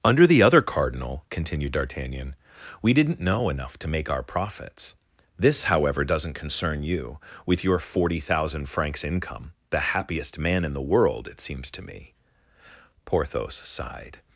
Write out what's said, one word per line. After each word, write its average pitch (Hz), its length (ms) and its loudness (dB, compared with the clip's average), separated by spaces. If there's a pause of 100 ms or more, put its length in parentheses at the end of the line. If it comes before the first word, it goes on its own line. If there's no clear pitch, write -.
"Under 139 220 8
the 160 160 8
other 139 220 8
cardinal," 64 640 -2
continued 73 440 -4
D'Artagnan, 67 640 -6 (460)
"we 113 100 4
didn't 151 280 4
know 95 300 2
enough 67 280 -6
to - 100 -8
make 78 220 -2
our 65 140 -2
profits; - 720 -8 (420)
this, 135 280 4
however, 71 380 2
doesn't 78 300 -2
concern 76 480 0
you, 73 380 -4 (260)
with 90 180 0
your 92 140 2
forty 85 420 0
thousand 78 480 -2
francs 73 360 -2
income, 73 500 -6 (160)
the - 240 -2
happiest 82 460 -4
man 85 260 0
in 71 80 -4
the 69 160 -6
world, 78 380 2
it - 120 -16
seems 65 300 -6
to - 140 -12
me." - 320 -16 (920)
Porthos - 520 -2
sighed. - 640 -8 (140)